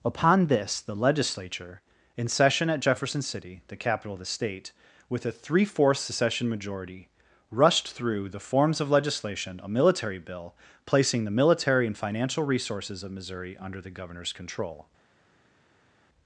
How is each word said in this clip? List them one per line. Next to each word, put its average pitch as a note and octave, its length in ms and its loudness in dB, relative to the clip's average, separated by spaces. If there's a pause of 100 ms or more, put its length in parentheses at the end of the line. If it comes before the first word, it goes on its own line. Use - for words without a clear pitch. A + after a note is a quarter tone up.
Upon E3 440 4
this, G#2+ 340 0
the G#2+ 140 -8
legislature, G#2 840 -2 (360)
in C3 100 -4
session C#3+ 440 4
at D3+ 80 0
Jefferson C3+ 420 0
City, F#2 460 -10
the - 80 -12
capital G#2+ 380 -2
of F#2 60 -10
the F#2 60 -12
State, F#2+ 460 -6 (380)
with B2 180 -4
a A#2 40 -2
three F3 320 2
fourths C#3 360 4
secession - 500 0
majority, F#2+ 600 -8 (420)
rushed - 400 4
through G#2+ 380 -2
the G2+ 100 -10
forms D3+ 420 2
of C#3+ 80 -2
legislation A2 760 0
a G2 60 -10
military A#2 480 2
bill F2 380 -12 (320)
placing C3+ 380 2
the G2+ 60 -4
military C3+ 540 4
and G#2+ 100 -4
financial A2+ 480 -2
resources G#2 600 -4
of G2 80 -10
Missouri F#2 500 -10
under F#2+ 180 -10
the F#2+ 120 -14
governor's F2 420 -10
control. F2 540 -8 (1400)